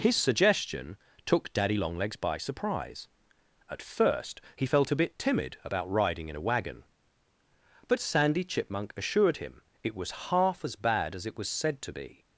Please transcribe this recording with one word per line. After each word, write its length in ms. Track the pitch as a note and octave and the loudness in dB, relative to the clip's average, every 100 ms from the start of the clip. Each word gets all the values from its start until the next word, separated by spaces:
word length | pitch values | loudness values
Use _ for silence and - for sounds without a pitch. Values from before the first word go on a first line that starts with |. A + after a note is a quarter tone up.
His 140 | A#3 | 4
suggestion 800 | A#3 - A#2 G3+ G3 - C2 C2 G2 _ _ - | 4 2 4 4 4 -2 -8 -8 -14 _ _ 0
took 260 | B2+ - | 0 2
Daddy 240 | - G2+ G#2 | 0 2 2
Longlegs 380 | E2 E2+ G#2 | 0 -2 -4
by 240 | - F2 D#2+ | -2 -4 -2
surprise. 680 | - C#3 G#3 C3 B1 - - _ _ _ _ _ _ | -6 -6 -4 -4 -6 -12 -18 _ _ _ _ _ _
At 140 | - | -14
first 580 | - - A3 C2 - - - | -12 0 2 2 -6 -14 -18
he 100 | - | -6
felt 260 | C3 C#3+ C3+ | 2 4 4
a 60 | C#3 | 2
bit 220 | E3+ - | 0 0
timid 400 | C4+ C4+ - - | 0 0 -2 -8
about 280 | - F#2 F2+ | -6 -4 0
riding 400 | G2+ F#2+ E2+ D#2+ | 2 2 0 -6
in 60 | D2+ | -4
a 40 | |
wagon. 440 | F#2 A#2+ F2+ A#1+ - _ _ _ _ _ _ _ _ - - | 0 0 -2 -10 -18 _ _ _ _ _ _ _ _ -20 -2
But 140 | B3 | 0
Sandy 460 | - D3+ D3 D#3 | 2 4 4 2
Chipmunk 480 | F3+ - - G2 G#2 - | 0 -4 -2 -4 -6 -6
assured 420 | - G#3 G3 - | 0 4 4 2
him 220 | C#2+ C2 _ _ | -8 -12 _ _
it 140 | A2+ G#2+ | -6 -4
was 320 | F2 - - | -8 -8 0
half 340 | F#3 F#3+ F#3 | 2 2 0
as 120 | C3+ - | -8 -2
bad 400 | A2+ G#2+ D#2+ F#2 | 0 0 0 -4
as 100 | G2+ | -8
it 100 | - | -6
was 120 | G2+ | -6
said 340 | - D#3 C#3 | -2 -2 -2
to 100 | - | -8
be. 320 | - C2+ - _ | -8 -12 -14 _